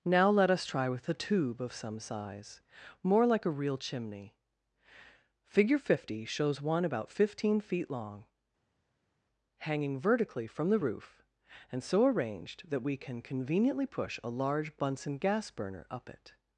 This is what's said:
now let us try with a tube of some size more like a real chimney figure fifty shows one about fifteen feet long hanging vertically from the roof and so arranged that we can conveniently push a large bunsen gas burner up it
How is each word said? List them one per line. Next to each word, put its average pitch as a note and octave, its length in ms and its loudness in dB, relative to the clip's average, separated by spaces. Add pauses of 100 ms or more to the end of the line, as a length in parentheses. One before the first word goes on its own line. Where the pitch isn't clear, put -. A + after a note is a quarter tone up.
now F3+ 260 6
let G3 180 6
us F3+ 160 2
try C3 240 0
with B2+ 200 -4
a E3+ 40 0
tube D3 480 0
of B2 100 -6
some A2 280 -8
size G#2 600 -8 (420)
more G#3 240 6
like A3+ 180 2
a D3+ 140 0
real C#3+ 180 -2
chimney G#2+ 580 -8 (1080)
figure G#3+ 340 4
fifty A2 480 0
shows D3 340 -2
one D#3+ 260 0
about B2+ 260 -2
fifteen G#3 500 2
feet - 300 -4
long G#2+ 340 -8 (1300)
hanging D3 380 -2
vertically E3 520 0
from E3 220 0
the G#3+ 80 4
roof C3 440 -4 (500)
and B2+ 120 -6
so G#3+ 240 2
arranged C3+ 640 -4
that C#3 100 -2
we C#3 160 -2
can B2 240 -10
conveniently F#3+ 640 0
push - 380 -6
a A#2+ 60 -6
large C#3+ 480 -2
bunsen C#3 420 -4
gas G#3 320 -2
burner F#2+ 400 -8
up - 180 -10
it - 240 -20 (240)